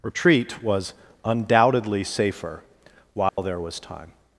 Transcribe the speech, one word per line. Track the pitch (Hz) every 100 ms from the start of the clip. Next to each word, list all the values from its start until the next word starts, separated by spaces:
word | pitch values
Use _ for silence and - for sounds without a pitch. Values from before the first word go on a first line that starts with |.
Retreat | 113 - 175 143 117 -
was | 110 98 92 - - _
undoubtedly | 110 117 107 113 120 127 107 101
safer | 98 - 104 92 82 78 _ _ - _ _
while | 104 95 -
there | 95 87
was | 85 -
time. | - 85 80 _ _